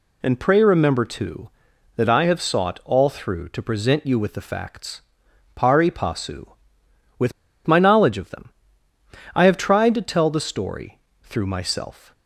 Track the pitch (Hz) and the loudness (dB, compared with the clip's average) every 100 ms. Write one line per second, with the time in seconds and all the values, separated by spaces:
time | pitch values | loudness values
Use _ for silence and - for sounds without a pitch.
0 | _ _ 135 123 - 196 220 175 151 127 | _ _ -4 -2 2 4 4 4 2 2
1 | 113 - 92 80 - _ _ _ _ - | -2 -6 -10 -10 -18 _ _ _ _ -2
2 | 113 120 170 175 - 117 90 - - 131 | 2 2 2 -2 -2 -4 -4 -8 -2 2
3 | 139 - - 87 80 - 110 107 113 147 | 2 -2 -8 -8 -8 -10 -6 -4 0 0
4 | 139 120 104 - - 98 90 - - - | 0 -2 -2 -8 -10 -10 -10 -14 -16 -16
5 | _ _ _ _ _ - 123 147 170 - | _ _ _ _ _ -2 2 4 2 -2
6 | 90 80 - 71 - _ _ _ _ _ | -6 -6 -12 -14 -18 _ _ _ _ _
7 | _ _ 123 - _ _ - 165 190 220 | _ _ -6 -6 _ _ 2 4 6 4
8 | 165 95 90 - - _ _ _ _ _ | 2 -2 -12 -16 -20 _ _ _ _ _
9 | _ - - - 185 185 - 202 226 233 | _ -20 -6 4 4 4 2 4 4 0
10 | 185 175 160 156 - - 95 - - _ | -2 0 0 0 -6 -6 -6 -8 -14 _
11 | _ _ _ 120 95 92 87 - - - | _ _ _ -4 -2 -4 -6 -8 -8 -16
12 | - _ | -20 _